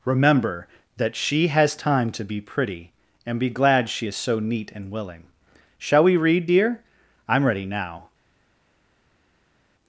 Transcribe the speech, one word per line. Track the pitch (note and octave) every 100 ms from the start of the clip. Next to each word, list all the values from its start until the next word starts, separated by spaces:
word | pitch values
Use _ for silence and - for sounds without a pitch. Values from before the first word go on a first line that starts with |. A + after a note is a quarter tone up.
"Remember | B2+ C3 C#3+ C#3+ G#2+ F2 - _ _ -
that | A2+
she | - - D3 E3+
has | D3+ D3+
time | - D3 C3+ A#2
to | -
be | G2+ G#2
pretty, | - - A2+ E2+ F2 _ _ _
and | - A#2
be | B2+
glad | A2+ C#3 C3 A2+
she | -
is | G#2+
so | - - A2+
neat | A2 A#2 G#2
and | G#2+ F#2+
willing. | G#2+ G2 E2 E2 _ _ _ _ _
Shall | - D3
we | F3+ F3
read, | D#3+ E3+
dear? | E3+ F3+ A3+ A#3 _ _ _ _ -
I'm | B2
ready | C#3 G2
now." | F#2+ G2+ F2+ E2+ - _ _ _ _ _ _ _ _ _ _ _ _ _ _ _ _ _